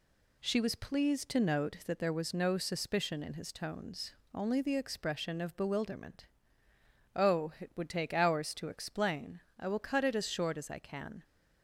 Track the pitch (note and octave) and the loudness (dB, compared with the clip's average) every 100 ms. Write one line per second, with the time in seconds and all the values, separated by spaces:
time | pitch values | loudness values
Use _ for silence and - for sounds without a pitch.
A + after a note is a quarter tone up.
0 | _ _ _ _ - A#3+ A3+ - - C#4 | _ _ _ _ 0 2 2 -2 -2 2
1 | C#4+ C#4+ - C4 F#3+ D3 D3 - - E3+ | 4 2 2 4 4 4 2 -4 -6 0
2 | E3 D#3+ E3 F3 F3+ F#3 - F3 - G#3 | 0 0 -2 2 4 2 0 -4 0 0
3 | - D3+ - D3 E3 - D#3+ D#3 - F3+ | 0 -4 -4 -8 -10 -6 -6 -6 -10 -8
4 | - - _ - G#3 C4 A3+ F3+ - - | -10 -10 _ -4 0 0 0 -2 -4 -4
5 | D#3+ D3 - E3 F3 - G3 G3+ G#3+ - | -4 -2 -4 -2 -4 -2 0 2 0 -6
6 | - - - _ _ _ _ _ _ _ | -12 -16 -20 _ _ _ _ _ _ _
7 | _ - G3 E3+ D#3 - - - E3 F3 | _ 4 6 6 0 -8 -10 -6 -4 -2
8 | D#3 E3 F3 D#3 D3+ - D#3 - - - | 0 4 4 4 -2 -6 -8 -8 -8 0
9 | G#3 D3+ - F3 _ - F#3 G#3 - C4+ | 0 0 -6 -14 _ -8 -4 -4 0 2
10 | C4+ A3 - - E3+ D3+ - - - C#3+ | 4 2 -2 0 0 -2 -6 -10 -10 -10
11 | C#3+ - - _ _ _ | -10 -12 -18 _ _ _